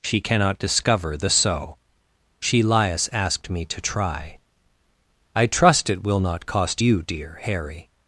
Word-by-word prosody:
She 110 -3 0
cannot 100 -2 0
discover 100 -6 0
the 75 - -3
so - - +2 0.6
she 120 -2 +2
lias 110 -7 +2
asked - - -2
me 85 -2 -5
to - - -7
try."" 75 +3 -5 1.0
I 115 - +4
trust 160 -1 +5
it 95 0 -5
will 100 -1 0
not 90 -2 -4
cost 95 0 -1
you 115 -7 +3
dear, 80 +1 -10
Harry." 85 -5 -7
95 Hz, 150 wpm, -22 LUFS, 85-110 Hz, 1.0 s, trust